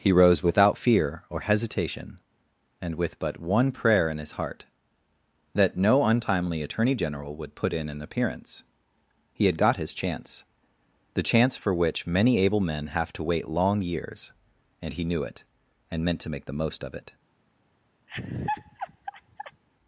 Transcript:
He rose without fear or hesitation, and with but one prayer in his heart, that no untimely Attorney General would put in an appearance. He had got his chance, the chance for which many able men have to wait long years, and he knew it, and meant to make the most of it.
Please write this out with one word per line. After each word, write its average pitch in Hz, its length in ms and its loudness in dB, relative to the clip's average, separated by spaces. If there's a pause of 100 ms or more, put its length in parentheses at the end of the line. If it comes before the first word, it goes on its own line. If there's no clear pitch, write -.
He 98 100 4
rose 90 300 8
without 98 380 4
fear 82 520 0
or 85 120 -6
hesitation, 104 800 -4 (600)
and 82 140 -6
with 85 240 -4
but 80 220 -6
one 113 320 2
prayer 101 360 2
in 78 100 -4
his 76 200 -8
heart, 78 260 -8 (880)
that 98 220 2
no 117 280 4
untimely 90 580 0
Attorney 117 320 0
General 73 400 -4
would 76 220 -10
put 95 160 -2
in 78 160 -4
an 73 120 -8
appearance. - 600 -6 (680)
He 104 140 2
had 82 120 2
got 113 160 4
his 80 180 -4
chance, - 520 -6 (680)
the - 140 0
chance 120 280 4
for 95 180 0
which 85 320 0
many 104 320 4
able 98 220 2
men 76 260 -2
have 82 280 -2
to 80 100 -6
wait 80 240 -2
long 92 340 2
years, - 500 -6 (480)
and 80 120 -6
he 80 100 -4
knew 82 220 0
it, - 180 -12 (480)
and 82 140 -2
meant 85 160 0
to - 80 -6
make 71 160 -8
the 73 160 -8
most 78 240 -4
of 67 100 -12
it. - 200 -16 (2750)